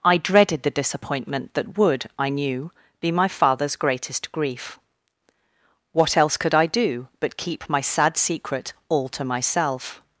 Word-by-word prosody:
I 180 Hz, 0 st, +7 dB
dreaded 175 Hz, 0 st, +4 dB
the 145 Hz, -, +1 dB
disappointment 140 Hz, -1 st, -4 dB
that -, -, -4 dB
would, 200 Hz, -, +3 dB
I 140 Hz, 0 st, 0 dB
knew, 140 Hz, +2 st, -3 dB, 0.3 s
be 170 Hz, -, 0 dB
my 180 Hz, +3 st, +3 dB
father's 145 Hz, -4 st, +2 dB
greatest 130 Hz, -2 st, -2 dB
grief. 140 Hz, -6 st, -5 dB, 1.1 s
What 165 Hz, 0 st, +3 dB
else 155 Hz, -1 st, +5 dB
could 160 Hz, -1 st, +1 dB
I 155 Hz, +1 st, +6 dB
do 160 Hz, -, -1 dB
but -, -, -4 dB
keep 170 Hz, -2 st, -7 dB
my 145 Hz, -2 st, +1 dB
sad 155 Hz, +3 st, +2 dB
secret 150 Hz, -6 st, -1 dB, 0.2 s
all 145 Hz, -5 st, 0 dB
to 140 Hz, -, -6 dB
myself? 130 Hz, +2 st, -2 dB
150 Hz, 155 wpm, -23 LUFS, 135-165 Hz, 1.1 s, I